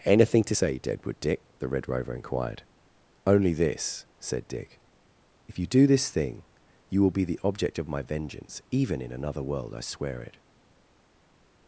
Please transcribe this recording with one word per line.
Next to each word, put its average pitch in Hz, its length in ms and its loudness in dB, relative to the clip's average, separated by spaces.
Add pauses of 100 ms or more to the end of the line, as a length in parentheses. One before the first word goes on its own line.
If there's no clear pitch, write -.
"Anything 113 400 6
to 107 100 -2
say, 78 260 0
Deadwood 57 420 -6
Dick?" - 240 -2 (160)
the 67 80 -6
Red 65 200 -4
Rover 64 260 -4
inquired. 62 500 -6 (640)
"Only 98 280 6
this," - 520 -2 (140)
said - 280 -6
Dick: - 320 -12 (680)
"If - 120 -12
you 87 100 -4
do 135 200 6
this 135 220 4
thing, 64 340 -2 (460)
you 98 120 2
will 95 100 6
be 92 140 0
the 85 180 -4
object - 360 -2
of 78 100 -6
my 71 120 -4
vengeance 76 600 -8 (100)
even 110 300 0
in 60 120 -10
another 69 300 -6
world 67 300 -6
I 58 80 -10
swear 65 400 -8
it." - 180 -16 (1300)